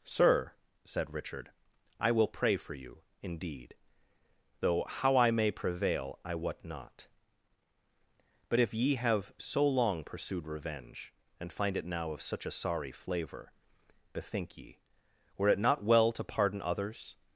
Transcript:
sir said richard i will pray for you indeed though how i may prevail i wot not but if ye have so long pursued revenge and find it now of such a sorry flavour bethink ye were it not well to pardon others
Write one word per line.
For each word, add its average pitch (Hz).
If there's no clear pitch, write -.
sir 98
said 78
richard 71
i 113
will 110
pray 110
for -
you 65
indeed 82
though 87
how -
i 123
may 110
prevail 87
i 87
wot 82
not 71
but 120
if 120
ye 127
have 113
so -
long 113
pursued 90
revenge 76
and 90
find 101
it 80
now 82
of 76
such -
a 80
sorry 80
flavour 80
bethink 95
ye 60
were 101
it 98
not 117
well 113
to -
pardon 101
others -